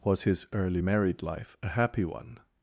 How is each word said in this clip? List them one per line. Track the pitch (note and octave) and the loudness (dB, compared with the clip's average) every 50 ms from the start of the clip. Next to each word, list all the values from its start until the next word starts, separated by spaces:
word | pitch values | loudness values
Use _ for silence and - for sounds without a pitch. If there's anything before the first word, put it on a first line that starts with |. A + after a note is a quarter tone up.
| - | 2
Was | G#2 F#2+ - - | 2 2 2 4
his | G#2 F#2+ - - _ | 2 2 2 -2 _
early | - G#2 F#2+ F#2 F2+ F2 | -2 -2 0 0 0 0
married | F2 F#2+ G2+ G#2 G2+ F#2 E2+ - | 2 2 2 4 2 2 0 -2
life | - D#2+ E2 - - - - _ | -4 -6 -6 -8 -10 -14 -14 _
a | - | -8
happy | F#2+ D#2 A#2+ A#2+ A#2+ - A#2 F#2 | -4 0 0 0 0 2 -2 -2
one | D#2+ - A#1 A#1 - - - - _ _ _ | -2 -4 -10 -12 -14 -18 -20 -20 _ _ _